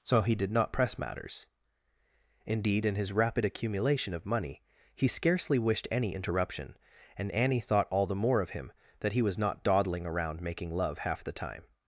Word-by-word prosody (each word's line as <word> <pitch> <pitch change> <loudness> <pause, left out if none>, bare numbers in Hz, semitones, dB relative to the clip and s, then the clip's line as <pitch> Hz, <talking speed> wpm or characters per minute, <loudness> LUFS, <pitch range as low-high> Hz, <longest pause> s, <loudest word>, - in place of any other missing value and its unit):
So 115 -3 +5
he 115 +1 +2
did 100 -1 -2
not 115 0 +2
press 125 -3 +1
matters. - - -8 1.0
Indeed 110 -1 +1
in 105 -2 +2
his 100 -1 -1
rapid 115 +2 +2
accumulation 110 +2 0
of 85 -1 -7
money 105 -10 -3 0.3
he 135 - +3
scarcely 165 +1 +3
wished 110 -2 +1
any 115 -7 -1
interruption, 90 -1 -2 0.4
and 100 +1 -4
Annie 125 +3 +3
thought 105 -3 +2
all 100 +1 +3
the 100 - -3
more 115 +3 +3
of 90 - -6
him - - -9 0.3
that 105 -1 0
he 125 - +3
was 100 -5 +1
not 105 -2 -1
dawdling 95 -3 +2
around 80 -1 -3
making 85 0 -6
love 90 +2 -2
half - - -3
the - - -6
time. - - -8
105 Hz, 185 wpm, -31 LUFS, 95-115 Hz, 1.0 s, So